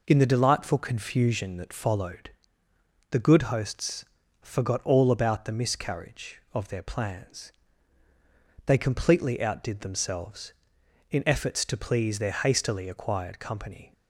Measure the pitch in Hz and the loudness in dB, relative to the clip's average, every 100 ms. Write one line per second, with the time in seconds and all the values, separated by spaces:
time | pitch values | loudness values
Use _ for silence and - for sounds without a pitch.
0 | - 147 127 127 131 143 - 143 - 120 | 4 6 6 6 4 4 2 -2 0 -6
1 | - 127 120 110 95 90 87 - 117 104 | -2 0 2 0 -6 -8 -10 -4 -2 0
2 | 90 90 - - _ _ _ _ _ _ | -2 -10 -18 -20 _ _ _ _ _ _
3 | _ 131 127 156 - 113 104 - - - | _ 0 6 6 6 -4 -6 -8 -10 -10
4 | - _ _ _ - - 120 123 - 131 | -16 _ _ _ -4 -2 0 -2 4 6
5 | 127 113 113 110 - 110 123 - - 85 | 6 4 2 0 -4 -4 -4 -4 -6 -8
6 | - - - - _ 113 101 95 - - | -10 -16 -18 -18 _ -8 -6 -10 -8 -6
7 | 107 90 - - - _ _ _ _ _ | -6 -8 -14 -18 -20 _ _ _ _ _
8 | _ _ _ _ _ - - 135 135 123 | _ _ _ _ _ -10 2 2 2 2
9 | - 180 135 120 110 - - 101 98 95 | 4 4 4 -2 -4 -4 -6 -6 -6 -6
10 | - 90 90 - - _ _ _ _ _ | -4 -6 -8 -14 -18 _ _ _ _ _
11 | _ 143 151 131 143 - - 113 - 120 | _ -2 0 0 -2 -4 -4 -6 0 0
12 | 110 104 104 - 139 127 - 98 92 87 | 0 -2 -4 0 2 2 0 -4 -6 -8
13 | - 101 90 98 - 107 - - - _ | -4 -4 -4 -12 -10 -10 -10 -14 -20 _